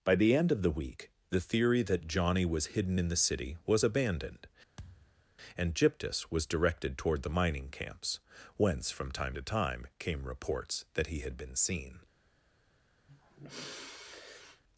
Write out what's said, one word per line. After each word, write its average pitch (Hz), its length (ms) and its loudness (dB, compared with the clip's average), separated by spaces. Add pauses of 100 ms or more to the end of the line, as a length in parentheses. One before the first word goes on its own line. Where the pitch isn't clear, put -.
By 92 120 6
the 110 200 8
end 165 160 4
of 107 120 2
the 87 80 6
week 71 400 -6 (180)
the 92 100 2
theory 120 440 4
that 90 240 0
Johnny 90 360 2
was 82 320 0
hidden 92 240 2
in 87 120 2
the 85 80 0
city 69 500 0
was 107 160 6
abandoned, 110 640 -2 (1080)
and 85 180 0
gyptus - 560 2
was 80 160 0
directed 80 520 0
toward 76 240 0
the - 80 -4
mining 76 400 0
camps, - 500 -8 (380)
whence 78 340 2
from 67 180 -6
time 65 260 -4
to 65 80 -6
time 65 440 -2 (140)
came 71 240 -4
reports - 680 -6
that 78 140 0
he 80 120 -4
had 65 180 -8
been 64 160 -10
seen. 65 460 -4 (2750)